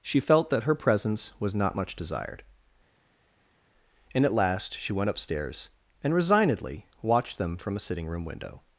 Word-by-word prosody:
She 140 - +2
felt 155 +3 +5
that - - +1
her 155 - +3
presence 110 -4 0
was 105 -1 -2
not 100 -2 0
much - - -4
desired, - - -7 1.7
and 130 +2 +4
at - - +2
last 95 +1 +1
she - - -5
went 100 +1 0
upstairs 75 -6 -3 0.3
and 145 +3 +1
resignedly 180 - +3 0.2
watched 120 +2 +1
them 85 0 -3
from 100 +2 -6
a - - -3
sitting 85 -4 -3
room 85 +1 -6
window. 80 - -11
105 Hz, 165 wpm, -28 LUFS, 95-140 Hz, 1.7 s, felt